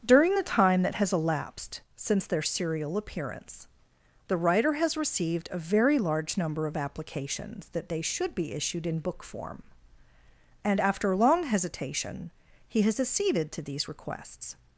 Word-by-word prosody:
During 280 - +8
the 390 -1 +2
time 185 - +5
that - - -1
has 205 -2 +1
elapsed 160 -4 -2
since 205 -4 0
their 165 -3 -1
serial 160 0 -1
appearance, 210 - -7 0.6
the 185 - +1
writer 200 - +4
has 320 +1 +1
received 170 - -1
a 180 - -4
very 215 - +4
large 155 - -1
number 155 -3 -1
of 150 - -6
applications 155 +7 -6
that 170 -1 -5
they 160 -1 -2
should 360 - -1
be 170 -5 -4
issued 170 +3 -2
in 160 -1 -1
book 180 +2 -6
form; - - -11 1.0
and 205 0 +2
after 195 -1 +2
long 295 - +5
hesitation, 205 - -3 0.4
he 220 - +2
has 220 +3 +2
acceded 260 - +1
to 165 - -7
these 140 0 -4
requests. - - -10
185 Hz, 155 wpm, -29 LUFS, 160-220 Hz, 1.0 s, During